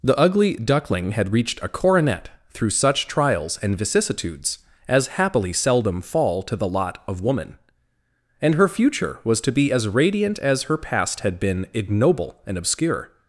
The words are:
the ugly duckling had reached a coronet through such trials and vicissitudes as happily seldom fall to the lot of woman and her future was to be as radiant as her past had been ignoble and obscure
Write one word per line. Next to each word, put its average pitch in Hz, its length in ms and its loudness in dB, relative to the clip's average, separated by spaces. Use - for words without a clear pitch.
the 123 140 4
ugly 190 400 4
duckling 110 560 0
had 104 220 0
reached - 280 0
a 92 60 -6
coronet 156 640 2
through 110 180 0
such - 380 0
trials 104 540 0
and 101 160 0
vicissitudes 95 840 -2
as 131 300 0
happily 127 340 0
seldom 107 500 0
fall 95 420 -2
to - 120 -6
the 95 120 -4
lot 92 380 -4
of 92 160 -6
woman 110 360 -4
and 160 140 2
her 180 140 4
future 165 580 0
was 113 160 2
to 131 100 0
be 139 220 2
as 110 160 0
radiant 202 500 2
as - 240 0
her 156 140 -2
past - 420 -4
had 92 180 -2
been 95 360 -2
ignoble 104 720 0
and 101 100 -6
obscure 98 540 -4